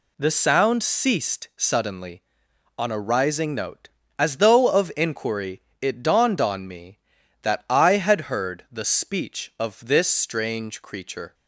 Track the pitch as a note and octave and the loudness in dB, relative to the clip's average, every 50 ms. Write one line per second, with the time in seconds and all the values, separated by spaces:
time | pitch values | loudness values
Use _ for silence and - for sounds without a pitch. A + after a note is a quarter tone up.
0 | _ _ _ - C#3+ D#3 D3+ - - C#3+ C#3+ D#3+ G3 A3+ A#3+ A#3+ - - - - | _ _ _ -2 -2 0 0 2 2 4 4 4 4 4 2 0 0 -2 -2 0
1 | - F3 - C#3+ - - - - - - _ - - - - A#2 G#2+ G#2+ F#2+ F2+ | 2 0 0 0 -2 -4 -6 -6 -8 -20 _ -4 -2 0 0 0 -2 -2 -6 -8
2 | F#2 F2+ F2 E2+ _ _ _ _ _ _ _ _ _ _ _ - A#2 A#2+ A2 G#2+ | -10 -12 -14 -16 _ _ _ _ _ _ _ _ _ _ _ -6 -6 -4 -4 -6
3 | G2+ G#2 A#2 B2+ C3+ D3+ D3 D3 D#3+ D3+ D3 A2+ F#2+ E2+ - _ - - _ _ | -2 0 0 2 2 0 0 -2 -4 -4 -4 -6 -6 -8 -10 _ -20 -20 _ _
4 | _ _ _ - D3 D#3+ C3+ C3+ G3 A3 A#3 B3+ C4 G#3+ D#3 G3 F#3+ E3 D3+ D3 | _ _ _ -2 -2 -2 2 4 6 6 8 6 6 6 4 2 2 0 -2 -2
5 | E3 E3 D3 - - B2+ G#2+ G2+ G2 F#2+ F#2+ - _ _ _ _ - C#3 A#2 A#2+ | -2 -2 -2 -4 -4 -4 -2 -2 -4 -6 -8 -12 _ _ _ _ -4 -4 -4 -2
6 | B2 D#3 F3+ A3 A#3+ A#3+ G#3 D#3 B2+ G#2 G2 F#2+ F#2+ F#2 F#2 E2+ F2 F2+ G2+ _ | 0 2 4 4 4 2 2 0 0 -2 -2 -4 -8 -12 -14 -14 -16 -18 -20 _
7 | _ _ _ _ _ _ _ _ - A2 G#2+ - _ - B2+ C#3 D#3 F3+ G3+ G#3 | _ _ _ _ _ _ _ _ -2 -2 -2 -2 _ 0 2 4 6 4 4 2
8 | F3 G3 G#3 E3+ C#3+ - C3+ G#2 F#2+ F#2 F2+ E2+ _ _ B2 A2+ G#2+ - - - | 2 2 0 0 0 -6 -4 -4 -4 -6 -8 -12 _ _ -12 -6 -2 0 0 0
9 | - _ G3+ F#3+ C3 - - - - - _ - A2+ A2 G2+ - A#2+ A#2 C#3 D#3+ | 0 _ -4 -6 -6 -6 -8 -12 -12 -12 _ -6 -6 -6 -6 -12 -2 2 2 2
10 | F3+ - - - - - - A2+ A2 A2+ A2+ A2+ A2+ A2 - - - - - G2 | 4 2 0 0 0 -2 -4 -4 -4 -2 -4 -6 -6 -8 -10 -14 -14 -12 -12 -12
11 | F#2 - - F2+ F2 E2 _ _ _ | -12 -10 -12 -12 -12 -12 _ _ _